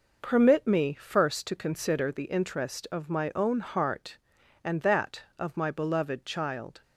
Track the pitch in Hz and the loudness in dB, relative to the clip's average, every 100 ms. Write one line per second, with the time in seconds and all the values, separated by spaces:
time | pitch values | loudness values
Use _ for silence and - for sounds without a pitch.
0 | _ _ - 240 240 294 - 190 143 151 | _ _ 0 6 8 6 4 2 2 -4
1 | - 214 151 - - 190 156 160 - 151 | 0 2 2 0 -8 -6 -4 -4 -2 0
2 | 139 147 139 180 185 156 131 - - 175 | -2 -4 -4 -2 -2 -4 -6 -8 -8 -10
3 | 151 160 156 - 214 240 - 190 147 - | -4 -4 -2 -2 0 0 -2 -2 0 -2
4 | - - _ _ _ _ 165 170 196 196 | -10 -20 _ _ _ _ -4 0 2 2
5 | - - - - 175 175 156 151 156 165 | 0 -12 -20 -8 -6 -2 -4 -2 -2 0
6 | 147 131 - 175 147 131 113 - _ | -2 -6 -6 -6 -4 -6 -10 -18 _